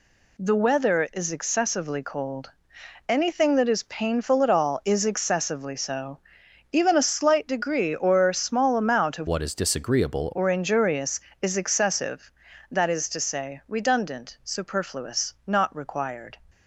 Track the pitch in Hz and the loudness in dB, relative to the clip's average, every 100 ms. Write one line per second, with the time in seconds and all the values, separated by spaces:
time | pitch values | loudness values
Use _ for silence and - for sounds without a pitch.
0 | _ _ _ - 190 214 226 285 240 170 | _ _ _ -6 0 4 4 4 4 2
1 | 160 185 165 160 - - 175 196 156 143 | 0 -4 -6 -6 -2 -2 0 -2 -4 -6
2 | 135 147 135 135 135 _ _ - - - | -6 -6 -6 -8 -12 _ _ -20 -20 -14
3 | - 254 349 330 302 277 240 220 - - | -2 0 0 2 4 4 4 0 -2 -4
4 | 220 233 226 262 262 175 147 143 - 202 | -2 -2 2 2 6 4 2 0 0 2
5 | 214 202 - 175 - 147 139 135 - 135 | 2 -2 -2 -2 -2 -6 -6 -8 -6 -6
6 | 135 139 _ - - - _ 294 349 320 | -8 -12 _ -20 -20 -20 _ 2 6 4
7 | 269 - 302 311 - 262 254 294 165 156 | 2 2 4 4 2 -4 -2 0 0 0
8 | 185 185 185 185 - 240 269 240 220 233 | 4 4 4 2 -2 2 2 2 2 2
9 | 156 160 160 82 76 - 92 - 76 131 | 2 -2 -2 -2 -2 -2 -2 -2 2 2
10 | 80 69 78 - 185 185 185 220 208 143 | 2 0 -4 -2 0 0 0 2 2 0
11 | 139 - - _ 190 190 185 - 202 - | -4 -8 -12 _ -4 -2 -2 0 0 0
12 | - 127 - _ - - - 185 175 165 | -4 -8 -16 _ -20 -20 -6 0 0 0
13 | 156 165 - 143 135 139 _ 220 220 254 | -2 -4 -4 -6 -8 -12 _ -4 0 0
14 | 175 127 123 - - - 185 196 180 135 | 0 -8 -14 -18 -10 -10 -4 -4 -4 -8
15 | 117 - - - - 202 190 151 135 147 | -6 -6 -6 -8 -2 0 0 -4 -8 -6
16 | 135 120 117 - - _ | -6 -8 -16 -20 -20 _